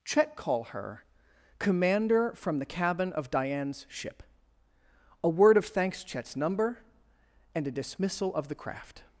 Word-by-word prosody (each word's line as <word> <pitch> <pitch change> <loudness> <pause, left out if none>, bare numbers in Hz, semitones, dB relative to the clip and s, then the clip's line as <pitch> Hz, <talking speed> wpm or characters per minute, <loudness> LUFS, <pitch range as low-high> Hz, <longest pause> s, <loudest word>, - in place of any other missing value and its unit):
Chet 305 0 +2
call - - -2
her - - -10 0.6
commander 205 +5 +3
from 165 -6 -3
the 135 - -4
cabin 180 +3 -1
of 150 -5 -5
Diane's 140 +1 -2
ship. - - -10 1.0
A 170 - +5
word 205 +6 +9
of 210 - +4
thanks 190 -1 -2
Chet's 125 -9 -9
number 205 - 0 0.7
and 160 -4 -2
a - - -3
dismissal 190 - -3
of 155 -2 -3
the 150 - -7
craft. - - -13
180 Hz, 145 wpm, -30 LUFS, 145-205 Hz, 1.0 s, word